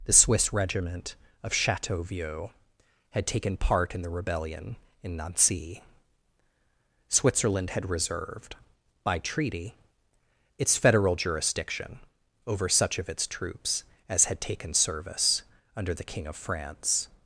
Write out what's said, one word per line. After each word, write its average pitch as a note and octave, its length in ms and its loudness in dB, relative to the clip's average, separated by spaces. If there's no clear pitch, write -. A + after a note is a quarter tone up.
The G#2+ 80 2
Swiss - 380 6
regiment F#2 640 -4
of F#2+ 100 -4
Chateauvieux E2+ 960 -2
had G#2 160 -2
taken G2+ 280 -2
part F2+ 380 2
in F#2 80 -4
the E2+ 80 -6
rebellion E2+ 680 -4
in F2 120 -6
Nancy. D#2+ 680 0
Switzerland G2 640 2
had G2+ 180 -4
reserved, E2+ 680 -4
by F#2 160 0
treaty, G2+ 560 -4
its - 180 4
federal G2+ 400 6
jurisdiction - 840 -4
over G2 200 -2
such - 300 4
of F#2 120 -6
its - 180 -4
troops - 560 -6
as F#2 160 6
had - 160 -4
taken - 320 -6
service - 680 0
under F2+ 180 -2
the - 100 -4
King - 220 -8
of D2+ 100 -8
France. - 720 -4